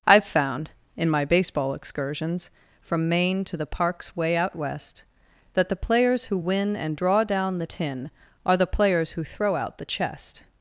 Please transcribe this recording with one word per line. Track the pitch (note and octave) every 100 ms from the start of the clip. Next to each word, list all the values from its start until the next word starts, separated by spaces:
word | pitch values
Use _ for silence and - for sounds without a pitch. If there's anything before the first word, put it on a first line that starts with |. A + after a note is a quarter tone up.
| -
I've | G#3
found, | - D#3 C#3 B2+ D3+ _ _ -
in | E3
my | D3+
baseball | C#3+ F3 F#3 - C3+
excursions, | D3 - - C#3 D3+ D#3+ F3 - _ _ _
From | - E3 E3
Maine | F3 F3+ F#3+
to | F#3+ D#3
the | D3+
parks | - F3 F3+ - F3
way | E3
out | E3+ F3+
West, | E3 C#3+ D3 - - _ _ _ _ _
That | - F#3
the |
players | F#3 - A#3 B3 B3
who | - F#3+
win | E3 G3 G3+ G#3
and | D#3 D3+
draw | F3+ G3+
down | G#3+ G3 F#3+ F#3
the |
tin, | E3 - D3+ C3 B2+ _ _ _
Are | - F3+
the | F3+
players | - G3+ F3 D#3+
who | -
throw | D#3 - G#3
out | D#3+ A#2+ -
the |
chest. | - - E3+ - - - - _